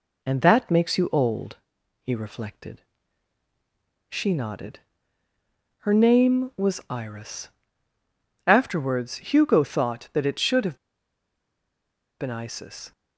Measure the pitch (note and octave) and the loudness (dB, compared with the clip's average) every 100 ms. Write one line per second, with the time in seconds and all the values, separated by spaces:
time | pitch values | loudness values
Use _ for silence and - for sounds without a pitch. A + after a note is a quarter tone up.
0 | _ _ - C3+ E3 A3+ - E3+ E3+ - | _ _ -4 2 4 4 4 2 2 -2
1 | F3 D3+ A#2+ G#2 G#2+ - _ _ _ _ | 0 2 2 -2 -8 -16 _ _ _ _
2 | - A#2 G#2+ - G#2 _ - - _ _ | -6 -4 -6 -8 -10 _ -16 -16 _ _
3 | _ _ _ _ _ _ _ _ _ _ | _ _ _ _ _ _ _ _ _ _
4 | _ - G#3 E3 A2 G2+ - - _ _ | _ -4 -2 -2 -4 -8 -12 -16 _ _
5 | _ _ _ _ _ _ _ _ G#3 G#3 | _ _ _ _ _ _ _ _ 2 4
6 | A#3 B3 B3+ B3+ B3+ - G3 F3+ - B2 | 6 6 4 2 -2 -2 -2 -2 -8 -8
7 | A2 G#2 G#2+ - - _ _ _ _ _ | -8 -12 -14 -16 -16 _ _ _ _ _
8 | _ _ _ _ - A3 - E3+ C3+ B2+ | _ _ _ _ 4 4 4 -4 -2 -2
9 | A#2+ - - D4 D4+ F3+ C#3 - B2 A#2 | -4 -12 0 2 4 4 4 0 -2 -4
10 | - D3+ C#3 C#3+ - B3+ G3 C3+ _ _ | -4 -2 -2 -2 0 0 -2 -8 _ _
11 | _ _ _ _ _ _ _ _ _ _ | _ _ _ _ _ _ _ _ _ _
12 | _ _ C3+ A#2 A#2 - - - - _ | _ _ -8 -8 -10 -12 -14 -18 -20 _
13 | _ | _